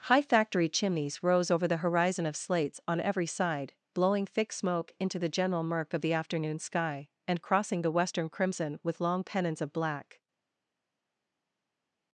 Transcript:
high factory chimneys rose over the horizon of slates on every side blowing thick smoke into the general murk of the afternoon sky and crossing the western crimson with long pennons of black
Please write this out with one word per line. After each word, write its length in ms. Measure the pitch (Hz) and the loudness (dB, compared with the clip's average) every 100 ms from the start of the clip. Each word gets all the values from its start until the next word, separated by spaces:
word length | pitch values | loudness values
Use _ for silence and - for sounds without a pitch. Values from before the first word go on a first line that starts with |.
high 180 | - 254 | 6 4
factory 440 | 285 233 214 185 165 | 6 2 4 2 2
chimneys 540 | - 202 170 143 - | 2 0 0 -2 0
rose 300 | 180 180 175 | 2 4 4
over 160 | 170 175 | 2 2
the 180 | 165 | 0
horizon 400 | 170 170 175 180 | 2 2 2 0
of 100 | 160 | -2
slates 460 | 143 - 175 143 - - | -4 -2 0 0 -4 -4
on 120 | 170 | -2
every 280 | 196 196 170 | 0 -2 -4
side 460 | - 180 147 135 _ _ | -2 -2 -2 -6 _ _
blowing 320 | - 185 202 | 0 2 2
thick 260 | 196 - 220 | -2 -2 -4
smoke 440 | - 185 175 165 - | -2 -2 -2 -4 -4
into 200 | 190 180 | -4 -2
the 100 | 160 | -2
general 320 | 170 185 175 | 0 0 0
murk 320 | 160 165 156 | 0 -2 -2
of 80 | 165 | -2
the 100 | 160 | 0
afternoon 460 | 160 160 165 156 156 | 0 0 -4 -2 -6
sky 520 | - 175 165 143 143 _ - | -4 -2 -2 -6 -12 _ -4
and 120 | 175 | -4
crossing 440 | - 196 208 175 | 2 0 2 -2
the 80 | 165 | 0
western 360 | 170 180 - 160 | 2 0 -2 -4
crimson 520 | - 190 185 151 147 | -2 -2 0 -4 -4
with 180 | 165 160 | -6 -2
long 240 | 170 180 | -2 -2
pennons 380 | 185 202 175 156 | -2 -2 -2 -2
of 100 | 147 | -4
black 500 | 165 160 143 - - _ _ _ _ _ _ _ _ _ _ _ _ _ _ _ _ _ _ _ | -2 -2 -4 -10 -20 _ _ _ _ _ _ _ _ _ _ _ _ _ _ _ _ _ _ _